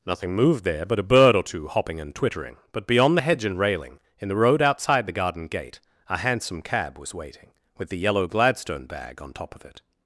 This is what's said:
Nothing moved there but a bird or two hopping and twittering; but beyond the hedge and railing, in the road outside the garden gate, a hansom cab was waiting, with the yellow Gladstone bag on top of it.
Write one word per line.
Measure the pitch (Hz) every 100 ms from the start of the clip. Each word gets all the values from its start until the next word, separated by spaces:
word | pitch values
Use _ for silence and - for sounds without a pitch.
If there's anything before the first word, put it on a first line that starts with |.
Nothing | - 90 90
moved | 95 147 139
there | 92 76
but | 92 110
a |
bird | 95 127 131
or | 104
two | - 87 76
hopping | 110 - 82
and | 73
twittering; | - 123 82 65 62 _
but | 110 104
beyond | 120 135
the | 170
hedge | 147 156
and | 107 90
railing, | 101 90 65 65 _ _
in | 101
the | 101
road | 117 147
outside | 143 139 - 135 101
the |
garden | 95 90 85 80
gate, | 92 64 - _ _ _
a | 90
hansom | 123 117 - 85
cab | - 117 78 65
was | 69
waiting, | 90 76 - - _ _ -
with | 90
the | 90
yellow | 101 101 90
Gladstone | 107 127 123 - 76 65
bag | 67 62 64
on | 73
top | - 85
of | -
it. | - - _ _